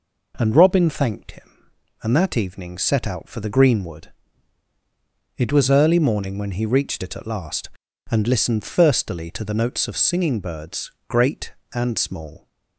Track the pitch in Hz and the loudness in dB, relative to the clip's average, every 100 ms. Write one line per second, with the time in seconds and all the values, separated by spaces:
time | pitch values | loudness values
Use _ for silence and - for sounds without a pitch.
0 | _ _ _ - 110 117 180 185 170 - | _ _ _ -2 2 6 6 6 2 2
1 | 127 101 - - _ _ _ _ _ _ | -2 -2 -10 -20 _ _ _ _ _ _
2 | 107 135 185 123 92 95 90 90 - 135 | 0 2 2 0 -4 -6 -10 -6 -2 0
3 | 107 90 - - 104 127 135 110 87 78 | -2 -6 -8 -8 -2 4 4 4 -2 -10
4 | - - _ _ _ _ _ _ _ _ | -16 -20 _ _ _ _ _ _ _ _
5 | _ _ _ - 120 147 131 139 156 170 | _ _ _ -4 2 2 4 4 6 4
6 | 143 104 98 98 101 90 110 131 139 - | 4 2 -2 -4 -4 -2 2 0 0 -8
7 | - - 110 107 80 - - - _ _ | -8 -8 -6 -8 -6 -10 -12 -20 _ _
8 | - 113 107 127 - 110 - - 165 - | -2 0 2 0 2 -2 0 4 4 4
9 | - 87 82 - 101 107 120 - - - | -4 -8 -8 -8 -4 0 -2 -2 -6 -4
10 | - 180 170 117 90 78 80 - - _ | -2 0 0 -2 -4 -8 -8 -12 -12 _
11 | _ 117 131 - - - _ 120 123 113 | _ 2 2 0 -14 -14 _ -4 -2 -2
12 | - 87 78 76 _ _ _ | -6 -8 -10 -16 _ _ _